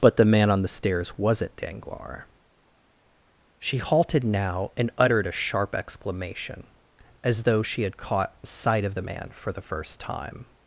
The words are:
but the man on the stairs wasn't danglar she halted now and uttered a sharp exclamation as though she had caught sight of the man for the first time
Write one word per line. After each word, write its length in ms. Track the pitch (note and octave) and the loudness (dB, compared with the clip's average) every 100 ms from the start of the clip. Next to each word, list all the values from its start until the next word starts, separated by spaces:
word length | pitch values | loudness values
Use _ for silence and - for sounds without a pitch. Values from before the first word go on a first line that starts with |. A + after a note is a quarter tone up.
but 160 | A#2+ - | 6 8
the 80 | |
man 240 | G#2+ G#2+ G#2 | 6 8 6
on 140 | G2 | 4
the 40 | F#2+ | 2
stairs 460 | - G2+ F2+ F2 - | 0 0 -2 -4 -2
wasn't 380 | G#2 A2+ - | 0 2 -2
danglar 680 | - - G2+ - - - - - _ _ _ _ _ _ _ _ _ _ _ _ _ | -6 -10 -10 -12 -12 -12 -14 -16 _ _ _ _ _ _ _ _ _ _ _ _ _
she 180 | - C3 | -4 -4
halted 460 | - D#3 E3+ D3+ | 2 2 4 2
now 480 | A#2+ G2+ F#2+ F2 G2 | 2 0 0 -4 -6
and 140 | - A#2 - | -2 -4 2
uttered 300 | B2 A2+ F2+ | 4 4 0
a 40 | |
sharp 440 | - - G2 G2+ | -4 -2 0 0
exclamation 880 | F#2+ - - G2+ F#2 F2+ - - - - _ _ _ - _ | -4 -6 -8 -6 -6 -8 -10 -10 -12 -16 _ _ _ -20 _
as 200 | B2+ A2 | -2 2
though 180 | A#2 A2 | 2 2
she 220 | G#2+ - | 0 -2
had 140 | G2 - | -4 -6
caught 380 | - G2 F#2+ - | -2 0 0 -4
sight 400 | - - B2 A2+ | -4 0 2 2
of 120 | G2+ | 0
the 100 | G2+ | -4
man 300 | F#2+ F#2 - | -8 -10 -12
for 180 | - - | -8 -8
the 100 | F#2+ | -8
first 380 | - D#2 D#2+ - | -8 -6 -6 -8
time 480 | - - D2 - - _ | -8 -8 -8 -14 -18 _